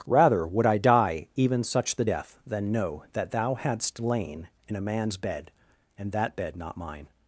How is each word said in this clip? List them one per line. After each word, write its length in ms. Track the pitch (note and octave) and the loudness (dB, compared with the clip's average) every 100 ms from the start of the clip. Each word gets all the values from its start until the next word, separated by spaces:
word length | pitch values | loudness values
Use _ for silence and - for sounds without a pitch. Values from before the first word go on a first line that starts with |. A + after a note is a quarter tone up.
| - | 4
Rather 400 | B2+ D#3+ G2+ E2 | 6 6 4 0
would 180 | G2 | 2
I 120 | A2+ G#2+ | 4 4
die 500 | A#2+ A#2+ G2+ D#2+ - | 6 6 4 -2 -6
even 280 | - C3 B2 | 0 2 2
such 320 | A#2 B2+ - | 0 -2 -2
the 100 | - | -2
death 360 | A2 E2 - - - | 0 -2 -6 -18 -8
than 240 | G#2 G2+ | -4 -2
know 340 | A2+ F#2 D2+ - | 0 -2 -6 -8
that 180 | A2+ F#2 | -8 -4
thou 240 | A#2 A#2 | -2 -2
hadst 440 | C3 D3 A2+ - - | -2 -4 -4 -6 -4
lain 500 | A#2 A#2+ D#2 D#2 E2+ _ - | -2 -2 -4 -10 -14 _ -10
in 100 | G#2 | -6
a 40 | |
man's 360 | G2+ A2 A2 F#2+ | -4 -2 -2 -4
bed, 340 | G2+ D#2 - _ _ _ _ - | -6 -8 -12 _ _ _ _ -12
and 160 | G2+ | -6
that 240 | G#2+ A2+ - | -2 -4 -4
bed 180 | E2+ F2 | -8 -8
not 200 | D#2+ - | -12 -10
mine." 320 | E2 D2+ D2 _ | -10 -12 -16 _